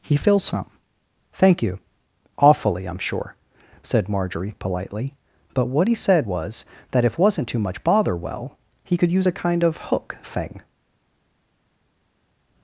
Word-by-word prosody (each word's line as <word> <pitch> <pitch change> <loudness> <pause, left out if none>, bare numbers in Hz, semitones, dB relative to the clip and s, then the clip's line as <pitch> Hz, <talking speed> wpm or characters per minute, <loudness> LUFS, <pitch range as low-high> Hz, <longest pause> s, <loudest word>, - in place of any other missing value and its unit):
"He 145 - +1
feels 200 +4 +3
some - - -1 0.6
'Thank 190 -2 +5
you' 95 -5 -2 0.6
awfully, 105 -11 +5
I'm 85 +1 -7
sure," 95 - -4 0.5
said 105 -3 0
Marjorie, 95 0 -4
politely, 100 +8 -5 0.4
"but 125 -2 +1
what 145 - +2
he 235 - +3
said 180 - +4
was 90 +2 -3 0.3
that 125 -2 +2
if 120 +3 0
wasn't 180 - +3
too 120 - 0
much 95 -3 -4
bother 210 - +3
well, 85 - -8 0.3
he 175 - 0
could 175 0 +2
use 185 +1 +2
a 185 - +4
kind 175 0 -1
of 165 -2 +2
hook - - -4
thing." - - -7
125 Hz, 145 wpm, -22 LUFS, -, 0.6 s, Thank